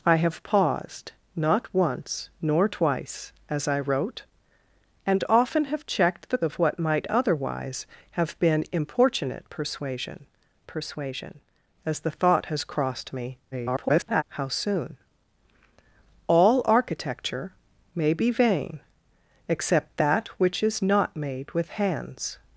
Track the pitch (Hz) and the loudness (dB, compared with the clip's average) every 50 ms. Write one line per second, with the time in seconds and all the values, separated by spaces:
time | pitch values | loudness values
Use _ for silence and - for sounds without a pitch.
0 | _ 175 165 156 170 165 - - _ - - 202 185 147 127 - - - - - | _ 4 4 4 2 0 -2 -4 _ 0 2 2 4 2 0 -2 -8 -12 -16 -18
1 | - - - _ _ _ _ 170 151 156 175 240 - - - 185 180 143 123 123 | -18 -18 -20 _ _ _ _ -2 0 2 2 0 0 -2 0 0 2 2 0 -4
2 | 139 - - - - - _ _ 160 151 151 160 196 214 - - 165 147 131 131 | -6 -8 -10 -10 -10 -14 _ _ -2 0 2 2 2 0 0 0 0 0 0 -2
3 | - - - - - - _ _ _ _ 151 143 - 151 143 143 139 139 139 135 | -6 -10 -12 -14 -14 -18 _ _ _ _ -6 -4 -2 -2 -2 -2 0 0 0 0
4 | 165 254 - - - _ _ _ _ _ _ _ _ _ _ _ _ _ _ _ | -2 -4 -6 -14 -20 _ _ _ _ _ _ _ _ _ _ _ _ _ _ _
5 | _ 196 196 190 - - 220 233 247 - - 311 302 262 285 294 - - - - | _ 0 0 0 2 4 4 4 4 2 0 -2 0 0 -4 -6 -6 -6 0 2
6 | 180 175 180 - - _ - 247 170 151 - - 170 156 - - 165 156 156 151 | 2 2 2 -2 -4 _ -2 0 0 -2 0 2 0 0 2 0 0 0 0 0
7 | - - - 233 254 233 170 139 135 131 127 127 131 131 127 - - _ - - | -2 0 0 0 2 2 0 0 -2 -6 -6 -6 -8 -8 -8 -10 -12 _ -20 -20
8 | - _ - - 170 151 - _ 175 165 156 156 156 - - 170 151 - - - | -20 _ -2 -2 -2 -2 0 _ 2 2 4 2 0 -2 -2 -4 -4 -2 2 2
9 | 247 262 - - - 131 123 - - _ - - 151 - - - 147 135 131 123 | 2 4 4 -2 -4 -4 -6 -8 -12 _ -8 -8 -8 -8 -6 -8 -6 -6 -6 -6
10 | - - - - 143 _ _ _ _ _ _ _ _ - - 156 147 - - 156 | -8 -10 -12 -14 -18 _ _ _ _ _ _ _ _ -8 -8 -8 -8 -6 -8 -8
11 | 143 135 131 - - - - 143 _ _ _ _ _ _ _ _ _ 156 156 - | -8 -6 -6 -8 -12 -12 -16 -20 _ _ _ _ _ _ _ _ _ -4 -4 -2
12 | - 156 - _ - 180 175 - - - 156 143 - - - 151 139 131 123 - | -2 -4 -2 _ 4 4 4 4 2 -2 -6 -6 -6 -4 -2 -2 -2 -2 -2 -6
13 | - - - 127 120 127 131 _ _ _ 135 127 120 123 127 135 - - 143 170 | -10 -8 -8 -6 -6 -8 -10 _ _ _ -8 -6 -4 -2 -4 -2 0 2 2 2
14 | - - 220 165 151 _ - - 139 135 - - - 202 202 175 123 - - _ | 0 0 -2 -2 -2 _ -6 -6 -4 -4 -4 -4 -2 -2 -2 -2 -2 -6 -10 _
15 | _ _ _ _ _ _ _ _ _ _ _ _ _ _ _ _ _ _ _ _ | _ _ _ _ _ _ _ _ _ _ _ _ _ _ _ _ _ _ _ _
16 | _ _ _ _ _ - 170 165 180 214 254 269 - - 220 240 254 - 165 - | _ _ _ _ _ 4 6 8 8 8 6 4 4 4 4 4 4 0 -8 -6
17 | - 147 123 - - - - 127 151 190 _ _ _ _ _ _ _ _ _ 170 | -6 -8 -8 -6 -6 -6 -6 -6 -8 -8 _ _ _ _ _ _ _ _ _ 0
18 | 156 151 160 160 220 240 226 - 247 233 196 147 - - - 143 _ _ _ _ | 2 2 2 4 2 0 4 4 4 4 4 0 -2 -6 -10 -14 _ _ _ _
19 | _ _ _ _ _ _ _ _ _ - 170 - - - 180 151 - _ _ - | _ _ _ _ _ _ _ _ _ -2 -2 -2 2 2 2 2 2 _ _ 0
20 | 156 147 156 214 - - - _ 185 180 185 - 220 220 214 - 190 190 202 208 | 2 2 2 2 0 -6 -2 _ 0 2 2 0 -2 0 0 0 2 2 4 2
21 | - - _ 156 147 139 131 131 139 - - 170 165 - - - 202 196 160 123 | 2 0 _ -6 -6 -4 -6 -8 -10 -4 -2 -4 -4 -2 -2 -2 0 0 0 -2
22 | 123 127 131 - - - - - _ _ _ | -4 -8 -10 -10 -10 -10 -10 -12 _ _ _